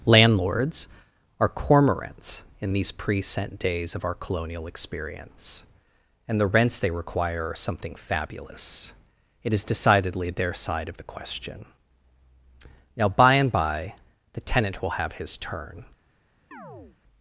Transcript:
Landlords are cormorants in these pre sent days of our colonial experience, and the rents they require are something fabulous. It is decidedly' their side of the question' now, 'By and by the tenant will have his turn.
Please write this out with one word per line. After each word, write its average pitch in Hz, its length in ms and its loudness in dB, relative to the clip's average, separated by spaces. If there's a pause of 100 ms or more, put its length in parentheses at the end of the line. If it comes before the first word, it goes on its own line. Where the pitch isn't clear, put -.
Landlords 113 800 6 (520)
are 110 100 4
cormorants - 920 2 (180)
in 98 140 -2
these 98 200 2
pre 101 300 -2
sent 101 380 -2
days 87 360 -2
of 104 100 -4
our 87 80 -2
colonial 82 520 -6
experience, 85 1000 -6 (600)
and 107 140 -2
the 104 80 2
rents 113 320 2
they 92 120 0
require 85 580 -6
are 82 80 -2
something - 400 -2
fabulous. - 1000 -6 (500)
It 110 120 0
is 104 100 2
decidedly' 92 720 4
their 90 180 -2
side 80 380 -2
of - 80 -16
the - 40 -18
question' - 600 -12 (1300)
now, 107 120 2
'By 123 260 8
and 139 160 2
by 82 440 -2 (380)
the - 80 -10
tenant 104 420 -2
will 87 180 -4
have 85 120 -6
his - 260 -6
turn. - 480 -10 (1300)